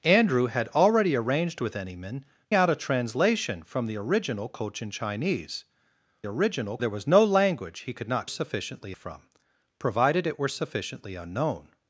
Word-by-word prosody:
Andrew 175 - +6
had 120 -1 -2
already 200 -4 +5
arranged 140 +8 -1
with 110 -3 -3
Anyman 95 +6 -9 0.3
out 180 -3 +6
a 160 - +3
translation 125 - 0
from 120 +9 -4
the 110 -1 -6
original 115 - -2
Cochin 110 -1 -8
Chinese, 105 0 -4 0.6
original 120 - -2
there 120 -1 -1
was 105 +1 -8
no 200 +7 +9
language 195 - +2
he - - -9
could - - -10
not - - -2
sufficiently 95 - -6
from, - - -15 0.5
provided 145 - +2
it 155 - -2
were 140 -1 0
sufficiently 130 -7 -6
unknown. 85 0 -4
125 Hz, 145 wpm, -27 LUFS, -, 0.6 s, no